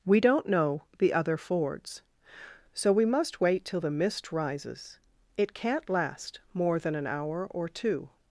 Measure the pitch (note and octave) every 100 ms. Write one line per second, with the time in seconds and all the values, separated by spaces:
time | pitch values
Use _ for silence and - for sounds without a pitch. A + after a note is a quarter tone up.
0 | F#3 G#3+ A#3+ D4 - F#3 D3+ D3 _ -
1 | F#3+ E3 D#3+ D#3+ - F3+ C#3+ - - -
2 | _ _ _ - - - _ - G#3 G3
3 | A3+ C4+ E4 - F3+ F#3 - F3+ D#3+ D3
4 | G3 - - D#3+ D3 C#3 A#2 B2 - -
5 | _ _ _ - G3+ - A3+ D4 - F#3
6 | D3 C3+ - - _ F3+ F3 E3 E3 D3+
7 | C#3 D3 D3+ E3 F#3+ F3 E3+ - A3+ D3+
8 | C3+ _ _